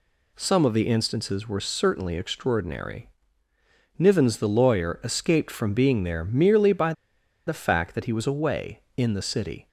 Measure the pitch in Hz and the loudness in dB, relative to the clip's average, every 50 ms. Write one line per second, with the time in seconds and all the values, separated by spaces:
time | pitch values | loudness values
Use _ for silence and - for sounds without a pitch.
0 | _ _ _ _ _ _ _ - - - 196 185 156 123 107 113 107 - 117 113 | _ _ _ _ _ _ _ -8 -2 0 2 4 4 4 2 2 2 2 0 0
1 | 113 - - 113 - - 98 98 104 113 101 98 - - - - - 190 - - | 0 -2 -4 -6 -6 -4 -6 -6 -6 -6 -6 -6 -6 -6 -4 0 0 0 0 -2
2 | 92 87 82 85 92 - - - - 131 120 110 87 82 69 55 50 52 53 - | -4 -4 -4 -6 -6 -8 -10 -6 -2 -2 -2 -2 -2 -4 -8 -8 -8 -10 -10 -12
3 | - - _ _ _ _ _ _ _ _ _ _ _ _ _ _ _ _ _ - | -16 -18 _ _ _ _ _ _ _ _ _ _ _ _ _ _ _ _ _ 2
4 | 160 202 196 175 135 120 107 - 113 104 104 113 127 131 113 95 85 85 85 - | 4 4 6 6 4 4 2 0 -2 0 4 4 4 4 4 2 0 -2 -4 -6
5 | - 117 - - - - 165 156 - - - - 120 101 101 120 131 139 131 107 | -6 -6 -6 -4 0 2 2 2 0 -2 -6 -4 -4 -2 0 2 2 2 2 0
6 | 90 87 82 82 82 95 113 135 170 196 214 214 208 202 202 180 160 165 160 _ | 0 -2 -2 -4 -4 -2 0 2 4 4 6 6 4 4 2 2 0 -2 -2 _
7 | _ _ _ _ _ _ _ _ _ 165 151 - - - 92 85 85 - - 113 | _ _ _ _ _ _ _ _ _ -8 -8 -4 0 0 0 0 0 -2 -6 -8
8 | - 120 113 110 110 139 139 147 156 147 104 58 50 - 113 _ _ _ _ - | -4 -4 -4 -2 -2 -2 -2 -2 -2 -2 -2 -4 -6 -8 -14 _ _ _ _ -2
9 | 123 117 104 98 - - - 123 98 85 57 - - _ | 0 0 0 -2 -4 -4 -4 -4 -4 -6 -8 -12 -14 _